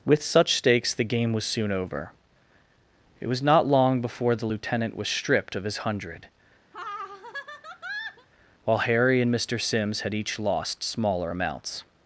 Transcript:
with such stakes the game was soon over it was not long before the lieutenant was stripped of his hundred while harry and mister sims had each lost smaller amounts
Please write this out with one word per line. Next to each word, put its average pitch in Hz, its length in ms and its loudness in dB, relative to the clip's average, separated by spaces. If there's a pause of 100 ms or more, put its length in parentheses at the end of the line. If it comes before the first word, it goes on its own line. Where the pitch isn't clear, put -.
with 147 200 4
such - 320 4
stakes - 400 2
the 127 80 0
game 117 280 0
was 110 140 0
soon 107 260 -2
over 92 400 -4 (1080)
it - 80 -6
was 127 160 -2
not 147 240 6
long 131 340 4
before 120 340 0
the 113 120 -4
lieutenant 110 500 -2
was 104 140 -6
stripped - 480 0
of 95 80 -4
his 101 140 -4
hundred 95 480 -6 (2250)
while 110 140 2
harry 123 420 2
and 120 120 2
mister 117 260 -2
sims 107 440 -2
had 104 120 -4
each 107 240 -4
lost 98 460 -2
smaller 90 480 -2
amounts 87 560 -4 (200)